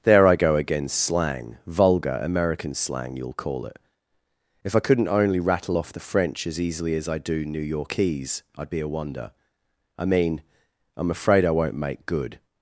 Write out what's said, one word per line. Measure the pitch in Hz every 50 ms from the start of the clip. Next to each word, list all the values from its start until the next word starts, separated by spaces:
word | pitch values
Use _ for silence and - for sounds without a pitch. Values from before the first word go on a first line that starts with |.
| _
"There | 110 107 101 98
I | 95 90
go | 80 87 80 78
again | 76 73 - 78 73 71
slang; | 69 - - - - 82 87 82 76 67 62 58 57 58 - _
'vulgar | - 82 92 98 92 92 90 73 69 64 53 60
American | 85 90 87 85 85 80 - - 73 67
slang,' | - - - 67 64 62 64 65
you'll | 65 64 62 65
call | - - 71 67 64 60
it. | 58 - - _ _ _ _ _ _ _ _ _ _ _ _ _ _ _ _ _
If | 101 -
I | 110
couldn't | - - 135 117 110
only | 80 98 104 104 101 95 90
rattle | 87 92 90 87 - - 87
off | 85 82 -
the | - 85
French | - - - 101 90 78 - - -
as | 85 78 82
easily | 87 87 80 80 85 82 80
as | 80 78 80
I | 80 78
do | 71 - 80 78 78
New | 76 76 78
Yorkese | 76 76 78 76 71 - - - 98 90 76 69 67 65 - - _ _ _
I'd | 71 73 71
be | 90 80
a | 76 76
wonder. | 76 78 76 73 65 62 58 55 _ _ _ _ _ _ _ _ _ _ _ _ _ -
I | 92
mean | 95 92 90 87 82 80 76 _ _ _ _ _ _ _ _ _ _ _
I'm | - 85 87
afraid | 82 - - - 101 98 90
I | 85
won't | 80 82 80 73 -
make | 71 76 71 65 - _
good." | - 87 76 65 58 60 - _ _ _ _